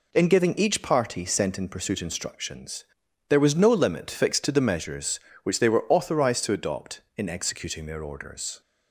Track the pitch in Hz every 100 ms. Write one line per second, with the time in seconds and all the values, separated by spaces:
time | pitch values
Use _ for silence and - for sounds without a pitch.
0 | _ 165 170 185 180 - 208 - - 143
1 | 113 - 87 - 98 95 92 95 - 95
2 | 85 - - - - 65 65 - _ _
3 | _ _ _ 147 147 156 214 220 117 80
4 | - - - - - 139 123 85 78 71
5 | 71 - _ - - - 117 110 - 170
6 | - 156 131 120 - 98 80 64 - -
7 | _ - 98 85 - - - - 78 78
8 | 76 71 - - - - _ _ _